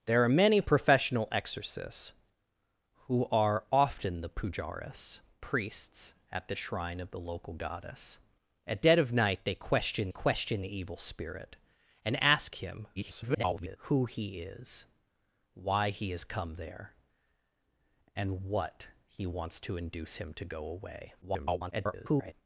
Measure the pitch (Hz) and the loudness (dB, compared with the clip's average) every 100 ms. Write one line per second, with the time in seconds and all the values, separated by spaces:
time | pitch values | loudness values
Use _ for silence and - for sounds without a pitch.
0 | - 120 120 147 208 208 - 143 - 135 | 4 6 8 8 8 6 6 4 8 6
1 | - 127 110 104 - - - - 87 - | 6 0 0 -2 -2 -6 -6 -6 -6 -4
2 | - - _ _ _ _ _ _ _ _ | -4 -8 _ _ _ _ _ _ _ _
3 | - 123 120 113 107 104 - 135 139 - | 0 0 4 4 4 2 4 4 4 2
4 | 98 87 82 - 104 87 80 85 80 - | -4 -2 -4 -4 -4 -4 -6 -6 -8 -8
5 | - - _ _ - 131 104 - - - | -6 -6 _ _ -4 -2 -2 -4 -4 -4
6 | - - _ 92 - 98 - 98 85 87 | -6 -8 _ -8 -4 -6 -4 -4 -4 -4
7 | 90 95 87 87 - 82 82 85 87 - | -6 -8 -6 -6 -8 -6 -6 -6 -8 -6
8 | - - _ _ _ _ - 110 160 170 | -6 -6 _ _ _ _ -6 4 6 6
9 | 131 120 104 95 - 120 - 131 - - | 6 4 4 2 -4 -6 0 2 2 0
10 | 95 - 143 113 - 107 95 101 85 87 | -2 0 0 0 -2 -2 -4 -6 -8 -6
11 | - - 82 85 - - _ _ _ _ | -8 -6 -8 -8 -14 -18 _ _ _ _
12 | 107 127 143 147 - - 90 92 107 98 | -4 2 4 6 2 -2 -8 -8 -8 -8
13 | - - 113 131 92 90 90 95 - 143 | -6 -6 -2 0 0 -2 -6 -12 0 2
14 | 120 - 101 92 87 - 123 - - _ | 2 -2 -6 -6 -10 -10 -8 -8 -8 _
15 | _ _ _ _ _ - 95 98 104 101 | _ _ _ _ _ -6 2 4 2 0
16 | 101 87 - - 85 82 80 - 110 _ | -2 -2 -2 -4 -6 -8 -10 -10 -16 _
17 | _ _ _ _ _ _ _ _ _ _ | _ _ _ _ _ _ _ _ _ _
18 | _ - 98 92 95 101 80 _ - _ | _ -4 -2 -2 0 -2 -2 _ -18 _
19 | _ - 95 87 85 - - 90 85 85 | _ -6 -4 -4 -4 -4 -4 -4 -4 -6
20 | 80 - 82 80 92 80 78 87 - - | -4 -4 -4 -8 -8 -6 -6 -8 -10 -12
21 | - - 92 95 76 87 90 - 98 - | -14 -18 -6 -4 -2 -2 -2 -4 -4 -6
22 | - 147 92 - | 0 0 0 -16